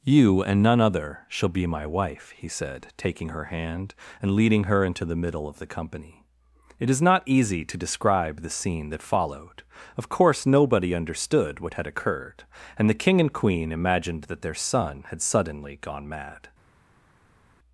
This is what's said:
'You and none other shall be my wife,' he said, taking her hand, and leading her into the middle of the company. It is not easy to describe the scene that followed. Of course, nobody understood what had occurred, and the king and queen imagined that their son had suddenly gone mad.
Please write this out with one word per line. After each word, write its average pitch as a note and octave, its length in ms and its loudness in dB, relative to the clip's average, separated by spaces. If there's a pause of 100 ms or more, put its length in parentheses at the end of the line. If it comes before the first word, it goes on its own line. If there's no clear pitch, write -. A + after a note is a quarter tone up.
'You A#2 380 6
and G2+ 220 4
none A#2 180 6
other D#2+ 480 0
shall - 200 -2
be F2 180 -2
my D#2 180 -4
wife,' D#2+ 500 -4
he - 120 -14
said, C2+ 400 -10 (100)
taking E2+ 320 -6
her D#2 160 -8
hand, E2 480 -8 (260)
and G2 120 -2
leading G#2+ 320 4
her G2 200 2
into F2+ 220 -2
the E2 100 -4
middle D#2+ 320 -4
of D2 120 -14
the - 80 -12
company. D#2 560 -12 (560)
It A#2 100 -2
is C3+ 140 2
not F3+ 240 4
easy A2+ 380 2
to - 120 -10
describe E2+ 640 -2
the D#2+ 80 -10
scene D#2+ 400 -6
that D#2 140 -8
followed. D#2 580 -4 (360)
Of A#2 120 -10
course, - 380 2
nobody A#2+ 480 4
understood E2 640 -2
what E2+ 160 -8
had E2+ 100 -6
occurred, E2 600 -6 (340)
and G#2+ 100 6
the A2 80 2
king F#3 240 4
and D3+ 100 2
queen E2+ 400 0
imagined E2+ 520 -2
that - 180 -10
their D#2+ 140 -8
son C#2+ 540 -4
had D#2+ 120 -10
suddenly D2 540 -4
gone C#2+ 340 -12
mad. D2 400 -14 (1200)